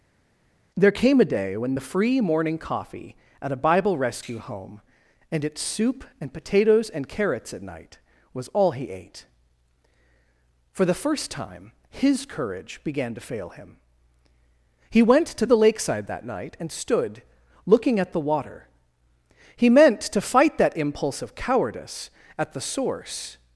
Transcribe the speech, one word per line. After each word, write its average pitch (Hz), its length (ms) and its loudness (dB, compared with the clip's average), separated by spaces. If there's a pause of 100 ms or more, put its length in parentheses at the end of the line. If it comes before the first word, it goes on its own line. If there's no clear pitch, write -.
(760)
There 196 160 6
came 247 300 4
a 202 40 8
day 98 300 -2
when 127 200 -2
the 135 80 -4
free 233 400 0
morning 160 360 0
coffee - 560 -8 (280)
at 139 100 -6
a 127 60 -4
Bible 170 400 2
Rescue 120 400 -4
Home, 101 420 -12 (500)
and 151 140 -2
its 151 160 -6
soup 262 440 -4 (140)
and 143 140 -10
potatoes 214 560 2
and 139 220 -8
carrots 160 420 -4
at 95 100 -12
night 85 360 -16 (340)
was 127 180 -10
all 196 220 2
he 123 180 -10
ate. 92 360 -16 (1500)
For 190 140 0
the 175 80 0
first - 360 -4
time 95 420 -12 (180)
his 269 340 0
courage 98 600 -8
began 135 300 -4
to 113 60 -12
fail 101 300 -10
him. 95 260 -20 (1120)
He 226 120 6
went 254 260 6
to - 180 -2
the 240 120 4
lakeside 175 500 2
that 98 160 -8
night 110 340 -10
and 165 140 -10
stood 123 500 -4 (440)
looking 214 340 4
at 180 140 -4
the 175 60 0
water. 139 480 -6 (880)
He 240 140 4
meant 269 320 8
to - 220 -4
fight 277 340 4
that 160 200 2
impulse 147 440 -4
of 113 160 -12
cowardice 131 720 -4 (280)
at 156 160 -6
the 135 80 -8
source. - 760 -6 (200)